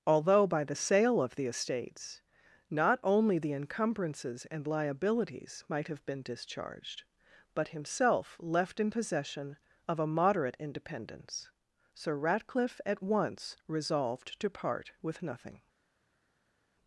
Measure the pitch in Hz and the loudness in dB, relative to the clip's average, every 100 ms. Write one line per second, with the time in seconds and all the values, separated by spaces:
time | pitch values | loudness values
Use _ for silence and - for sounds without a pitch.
0 | - 156 160 202 196 165 143 143 - 196 | 6 4 6 6 6 2 0 -4 4 6
1 | 233 226 127 - 127 - - 127 - - | 6 4 2 0 -4 -4 -4 -4 -4 -12
2 | - - _ _ _ _ _ 151 170 254 | -16 -16 _ _ _ _ _ 2 2 4
3 | - 208 220 175 151 143 143 - 220 214 | 4 4 4 2 0 -4 -4 -2 0 0
4 | 170 147 139 120 - 156 143 156 151 139 | -4 -4 -6 -8 -8 -6 -2 0 -2 0
5 | 196 233 196 - - - - 151 147 147 | 0 2 -2 -6 -14 -16 -6 -4 -4 -8
6 | - 139 127 120 - - - - - - | -6 -8 -6 -8 -8 -8 -8 -10 -14 -14
7 | _ _ _ - _ - 156 160 143 - | _ _ _ -20 _ -4 -4 -6 -10 2
8 | 247 143 - - 170 170 185 - 214 233 | 4 4 0 -12 0 2 2 -2 -2 -2
9 | 214 156 143 - 143 143 _ _ - 165 | -2 -2 -2 -8 -10 -12 _ _ -4 0
10 | 156 160 185 202 131 - 151 139 - 131 | 0 4 4 4 0 -2 -8 -8 -10 -10
11 | 107 - - - - _ _ _ _ - | -10 -14 -12 -14 -14 _ _ _ _ -8
12 | 170 147 156 208 - 262 247 - - 202 | -4 0 2 0 0 0 0 -2 -4 -4
13 | 190 214 147 - - - - 156 147 151 | 0 2 2 -2 -14 -14 -6 -4 0 0
14 | 123 123 - - 202 - 156 117 - _ | 0 -4 -10 -6 -6 -2 -2 -2 -6 _
15 | 160 156 165 120 - - _ _ _ _ | -8 -6 -8 -8 -12 -20 _ _ _ _
16 | _ _ _ _ _ _ _ _ | _ _ _ _ _ _ _ _